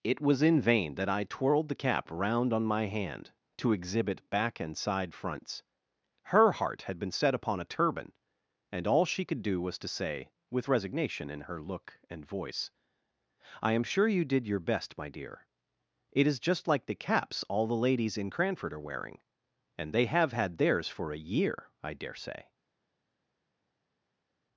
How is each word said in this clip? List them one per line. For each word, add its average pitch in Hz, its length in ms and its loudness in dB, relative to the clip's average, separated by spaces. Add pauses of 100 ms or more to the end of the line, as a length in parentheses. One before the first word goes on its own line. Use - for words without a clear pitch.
It 110 160 0
was 143 220 4
in 160 180 6
vain 98 360 4
that 95 140 0
I 101 160 0
twirled 147 420 0
the 143 80 -4
cap 113 340 -2
round 113 440 0
on 113 100 2
my 110 240 0
hand 92 460 -6 (240)
to 123 140 2
exhibit 95 600 0
back 110 280 0
and 78 160 -4
side 95 380 -2
fronts: - 480 -8 (720)
her 208 200 8
heart - 360 -4
had 92 80 -4
been 92 140 -4
set 135 240 2
upon 107 240 -2
a 87 100 -6
turban, 147 420 -2 (600)
and 90 160 -2
all 143 180 4
she - 180 -4
could 139 200 -4
do 95 180 0
was 90 160 -4
to - 100 -10
say, 78 440 -6 (180)
with 123 180 -2
resignation 110 600 -2
in 73 120 -8
her 82 200 -8
look 87 380 -10 (100)
and 80 240 -10
voice, 85 380 -6 (880)
"I 110 120 4
am 117 100 4
sure 196 240 2
you 190 180 4
did 131 220 2
your 98 200 0
best, 110 300 -2
my 76 100 -6
dear. 62 380 -10 (680)
It 139 140 4
is 143 220 0
just 175 200 0
like 147 200 2
the 104 140 -4
caps - 420 -2
all 107 240 0
the 117 180 0
ladies 120 320 2
in 98 140 -2
Cranford 175 420 -2
are 76 140 -8
wearing, 58 340 -8 (560)
and 78 160 -4
they 120 140 4
have 151 240 2
had 98 260 -2
theirs 127 320 2
for 80 220 -6
a 78 140 -8
year, 123 440 -2 (140)
I 76 100 -6
dare 71 240 -10
say. - 320 -12 (2000)